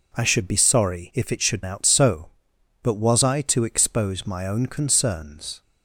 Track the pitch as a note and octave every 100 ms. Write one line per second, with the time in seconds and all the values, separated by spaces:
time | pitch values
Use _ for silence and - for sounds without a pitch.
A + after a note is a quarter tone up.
0 | _ - A#2+ A#2+ F#2 G#2 - B2+ G2+ F2+
1 | F2 - - A#2+ - G2 F#2 F#2+ - -
2 | C3+ D#2+ - _ _ _ _ _ B2 G#2
3 | A2+ A#2+ C3 C#3+ C#3+ B2+ A2+ - - A#2+
4 | G2+ F#2 - F2+ F#2+ G#2+ B2+ - D3 -
5 | B2 E2+ D2+ D#2 - - _ _